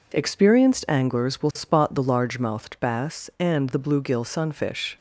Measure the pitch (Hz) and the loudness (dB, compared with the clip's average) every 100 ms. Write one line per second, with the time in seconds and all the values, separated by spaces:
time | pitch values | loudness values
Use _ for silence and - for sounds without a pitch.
0 | _ 156 - - 202 240 262 254 - 143 | _ -4 -4 4 6 8 6 2 0 0
1 | 127 120 123 - 151 - - 160 151 - | 2 0 -2 -2 -4 -4 0 2 2 0
2 | 131 123 123 120 117 107 - - 127 117 | 0 0 0 -2 -4 -4 -10 -6 -4 -2
3 | 147 - - _ 175 156 135 143 143 143 | -6 -10 -18 _ 0 0 0 -2 0 -2
4 | 135 120 117 - 160 143 98 - - - | 0 -4 -4 -4 -6 -4 -6 -4 -10 -10